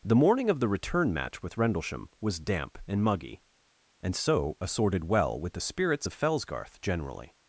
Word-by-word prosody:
The 115 +4 +4
morning 220 - +6
of 185 -9 +3
the 120 - +3
return 110 - +1
match 65 -5 -5
with - - -9
Rendlesham 110 -9 -1
was 105 -6 -1
damp 75 - -3
and 100 +1 0
muggy, 100 -11 -1 0.6
and 90 0 -3
so 70 +2 +2
assorted 95 -1 +1
well 80 - +2
with 90 - -6
the 90 - -6
spirits 150 - 0
of - - -3
Fellsgarth 155 -1 -2
generally. 75 -7 -5
100 Hz, 175 wpm, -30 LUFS, 85-145 Hz, 0.6 s, morning